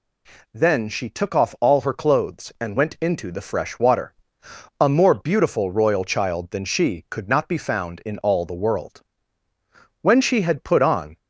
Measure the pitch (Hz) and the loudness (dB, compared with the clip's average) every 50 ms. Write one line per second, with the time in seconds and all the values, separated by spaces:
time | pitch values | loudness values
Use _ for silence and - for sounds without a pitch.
0 | _ _ _ _ _ - - - _ _ _ 113 151 175 165 123 110 107 - - | _ _ _ _ _ -20 -20 -20 _ _ _ 2 2 4 4 2 0 -4 -6 -8
1 | 131 110 _ - 202 196 - 156 123 - - _ 120 127 143 139 - 139 - - | -8 -8 _ -4 -4 0 2 2 2 2 0 _ 4 4 4 4 2 -2 -4 0
2 | - 151 143 123 98 87 87 - - - - _ 117 110 98 127 147 160 - - | 2 2 2 2 2 -4 -8 -14 -20 -20 -10 _ -8 -4 0 -2 -2 -2 -2 -4
3 | 165 170 175 - - 92 85 92 - - - 90 80 - - - 113 123 123 - | -2 -2 -2 -4 -6 -8 -8 -10 -8 -4 -4 -4 -4 -6 -4 2 2 2 2 2
4 | - - _ _ _ _ _ _ _ - - - - _ _ _ 151 139 139 156 | -2 -10 _ _ _ _ _ _ _ -20 -20 -20 -20 _ _ _ 2 2 4 4
5 | 185 190 143 101 _ 147 190 220 175 - - 113 101 92 92 110 110 107 104 95 | 4 4 4 2 _ -2 2 2 0 0 0 -2 -4 0 2 2 2 2 2 0
6 | 95 - - - 101 92 85 87 87 - - 98 98 - - - 175 135 92 82 | -2 -4 -2 -2 -2 -2 -2 -4 -6 -6 -8 -8 -6 -4 -2 0 0 0 0 -6
7 | _ _ - 113 98 98 127 147 - _ 175 151 - - 120 101 90 85 87 87 | _ _ -12 -10 -4 -2 -2 -2 -2 _ -8 -6 -4 -4 -4 -4 -6 -8 -10 -10
8 | - 107 104 - - 104 98 87 87 82 90 87 95 113 110 92 - - _ - | -10 -10 -10 -4 0 0 0 0 -2 -6 -6 -4 -2 -2 -2 -2 -6 -10 _ -20
9 | _ _ _ _ _ _ _ _ _ _ _ _ _ _ _ - _ _ _ _ | _ _ _ _ _ _ _ _ _ _ _ _ _ _ _ -20 _ _ _ _
10 | - 175 233 262 254 - 254 226 180 165 160 139 _ - 175 156 135 156 143 90 | 2 4 4 4 4 2 0 0 0 0 -2 -2 _ 0 2 4 4 2 2 -2
11 | 78 76 80 _ _ | -4 -10 -18 _ _